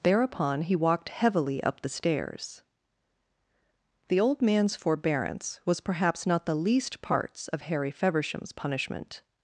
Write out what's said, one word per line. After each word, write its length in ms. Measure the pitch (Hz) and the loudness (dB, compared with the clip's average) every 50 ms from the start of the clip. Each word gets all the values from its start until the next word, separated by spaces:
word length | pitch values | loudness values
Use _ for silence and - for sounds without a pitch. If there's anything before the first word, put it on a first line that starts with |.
| - | 4
Thereupon 600 | 175 190 220 240 254 - - 160 139 143 147 160 | 4 4 4 2 0 0 -2 0 0 0 -2 0
he 120 | 165 190 | 0 0
walked 340 | 160 160 165 165 165 - - | 2 4 2 2 0 -4 -12
heavily 540 | - - 233 233 202 180 143 139 135 135 | -4 2 2 2 4 2 0 0 -2 0
up 180 | - - - - | -2 -2 -2 -2
the 60 | - 135 | -10 -8
stairs. 720 | - - - 170 156 135 73 - - - - - - - _ _ _ _ _ _ _ _ _ _ _ _ _ _ _ _ _ _ _ _ _ _ _ _ _ _ _ _ _ _ | -8 -2 0 0 0 0 -4 -6 -10 -12 -14 -16 -16 -20 _ _ _ _ _ _ _ _ _ _ _ _ _ _ _ _ _ _ _ _ _ _ _ _ _ _ _ _ _ _
The 120 | 185 185 | 2 4
old 220 | 208 254 285 - | 4 2 2 4
man's 340 | 254 214 208 208 208 202 - | 4 4 4 4 4 2 0
forbearance 840 | - - 165 156 160 - 160 151 135 95 - - - - - - - _ | -2 0 0 0 2 2 0 2 2 0 -2 -4 -6 -8 -10 -12 -6 _
was 140 | 180 175 - | -2 -2 0
perhaps 460 | _ - 185 156 190 170 165 - - | _ -4 -2 2 2 0 0 0 0
not 200 | 180 175 170 _ | 0 0 2 _
the 80 | - 160 | 0 -2
least 460 | 151 165 208 240 262 - - - - | 0 2 2 2 2 0 -2 -12 -12
parts 460 | - - - - - - _ - - - | -4 -2 -2 -2 -2 -4 _ -14 -8 -8
of 140 | - 147 | -8 -8
Harry 300 | - 147 175 143 139 139 | -4 -4 -2 -2 -2 -4
Feversham's 600 | 143 - - 190 160 156 151 - - - - - | -2 0 0 2 2 2 -2 -2 -6 -8 -10 -12
punishment. 720 | - - - 143 139 131 - - - - - _ - - _ _ _ _ | -12 -6 -4 -4 -2 -4 -4 -6 -6 -8 -8 _ -16 -20 _ _ _ _